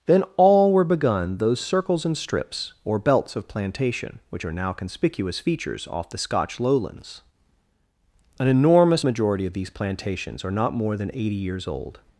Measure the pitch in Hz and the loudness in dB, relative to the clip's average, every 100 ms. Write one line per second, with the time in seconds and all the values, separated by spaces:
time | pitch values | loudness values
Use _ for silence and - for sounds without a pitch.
0 | - 190 - - 190 196 196 190 170 170 | 4 4 4 4 6 8 6 4 2 2
1 | 139 101 90 92 110 123 - 185 185 170 | 2 0 -2 0 0 0 0 -2 0 -2
2 | 165 156 - 82 - - - _ - 107 | -2 -4 -4 -4 -4 -10 -12 _ -4 -2
3 | 143 131 - 117 - 107 98 95 131 117 | 2 2 0 -10 -8 -6 -6 -2 -4 -4
4 | - - _ 95 87 85 95 92 92 - | -10 -14 _ -10 -6 -4 -4 -4 -8 -2
5 | 175 - 95 - - 160 73 52 - 85 | -4 -2 -6 -4 -4 -4 -6 -8 -8 -8
6 | 85 - - 104 80 - 123 139 92 - | -8 -10 -2 -2 -2 -2 0 0 -2 -12
7 | - - _ _ _ _ _ _ _ _ | -18 -20 _ _ _ _ _ _ _ _
8 | _ _ _ _ 131 131 147 175 175 165 | _ _ _ _ 4 6 8 8 6 4
9 | 139 117 107 98 95 95 92 - 101 95 | 2 2 0 0 -2 -4 -8 -6 -6 -4
10 | 104 92 - - 95 101 120 117 107 104 | -6 -6 -8 -8 -4 -2 0 0 -2 -2
11 | 101 131 107 101 95 92 90 67 - - | -6 -4 -4 -4 -4 -6 -6 -8 -10 -16
12 | _ | _